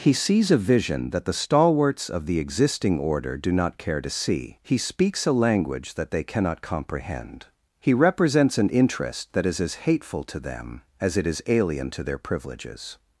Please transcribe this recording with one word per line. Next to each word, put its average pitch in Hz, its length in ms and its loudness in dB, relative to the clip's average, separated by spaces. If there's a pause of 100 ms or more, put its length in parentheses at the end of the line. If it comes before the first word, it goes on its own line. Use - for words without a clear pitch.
He 147 120 6
sees 202 360 2
a 170 80 6
vision 90 540 2
that 85 140 -2
the 95 60 -2
stalwarts 147 760 2
of 82 160 -6
the 85 140 0
existing 85 600 0
order 69 380 -2
do 80 140 -2
not 90 260 0
care 76 240 -4
to 65 80 -8
see; - 540 -4
he 127 160 0
speaks - 480 -2
a 160 40 2
language 101 640 0
that 80 160 -6
they 82 140 -2
cannot 92 400 -2
comprehend; 69 840 -8 (340)
he 135 140 2
represents 147 640 4
an 104 140 2
interest - 600 0
that 90 120 0
is 90 160 0
as - 240 -4
hateful 143 380 -2
to - 160 -10
them 60 420 -10 (180)
as 95 180 0
it 85 100 2
is 80 180 -2
alien 80 460 0
to - 120 -8
their 69 140 -4
privileges. 64 800 -10 (220)